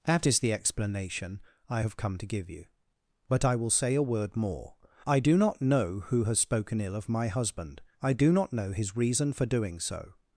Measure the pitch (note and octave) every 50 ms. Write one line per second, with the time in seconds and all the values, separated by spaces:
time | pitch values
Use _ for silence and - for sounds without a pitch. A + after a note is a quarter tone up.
0 | _ - E3 E3+ - D3 A#2 - - A2+ G#2+ G#2 - - - - G#2+ G2+ G2+ G2
1 | F#2+ F2+ - - F#2+ F2+ G2 G2+ - - _ _ _ - B2 A2+ A2 A2 - -
2 | - G2+ F#2+ F#2 G#2+ G2 A2+ G2+ F2 E2 E2 E2 E2+ _ _ _ _ _ _ _
3 | _ _ _ _ _ _ C3 B2 - B2+ B2 A#2 A#2 A#2 - - - B2 C3 C#3+
4 | D3 B2 A#2+ G#2+ G#2 G2 - A2+ A2 G2 E2+ C2 A1+ - - _ - _ _ _
5 | - C#3+ C#3+ C#3 A#2+ C#3+ E3 F#3 G#3 G#3+ - - C3+ C3 C#3 C3+ G#2 F2 F#2 G2+
6 | F#2 - B2+ A#2+ A2 G#2+ A2+ - - - A#2+ A2 G#2 - A2+ A2 G#2 F#2 F#2+ G#2+
7 | G2+ - A2+ A2+ A#2 A2+ F#2+ B2+ A#2+ G2 - - E2+ D2+ C#2 - - _ _ _
8 | - C3+ C3 A2+ C#3 D#3 F3 G3 F#3+ - - A#2 G2+ F#2+ G2 G#2+ A2 F#2+ G2+ A#2+
9 | A#2+ A#2+ B2 C3 C#3+ C#3+ C#3 - C3 A2+ C3 A#2+ G#2+ F#2 E2+ E2+ - - F#2 D#2+
10 | D#2+ - - _ _ _ _